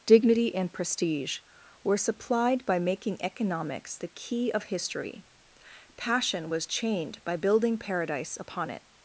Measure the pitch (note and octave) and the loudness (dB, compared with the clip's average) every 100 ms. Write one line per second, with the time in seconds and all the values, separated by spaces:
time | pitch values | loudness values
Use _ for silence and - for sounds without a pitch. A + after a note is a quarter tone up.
0 | - A3 A3+ A#3 A#3 F#3+ F3+ - F3 - | 10 8 10 4 2 -2 -4 -4 -6 0
1 | E3+ D3+ C#3 - - - - - - G3+ | 0 0 -4 -8 -12 -20 -20 -6 0 0
2 | - G#3+ - A#3 A#3+ C4 A3+ F3+ F3 F#3+ | 0 -4 -2 0 2 0 0 0 0 -2
3 | A3 F3+ - - G#3 E3 D#3+ C3 - - | -4 -4 -6 -2 -2 -2 -4 -8 -10 -10
4 | F3 - - A#3+ B3 G#3+ - F3+ - D3 | -10 -12 -6 -2 0 -2 -4 -6 -4 -6
5 | - - - - - - - - - - | -8 -12 -20 -20 -20 -20 -20 -20 -20 -8
6 | A#3+ A#3+ - F3+ D#3+ E3 - - A3+ G3+ | 0 0 0 -4 -2 -4 -2 -4 -2 -2
7 | D3+ - - F3 G3 A3 A#3 A3+ G#3 F3+ | -4 -8 -6 0 4 4 4 0 -2 -4
8 | E3 C#3+ - - - - D#3+ G#2+ - - | -2 -4 -6 -10 -10 -8 -8 -8 -16 -20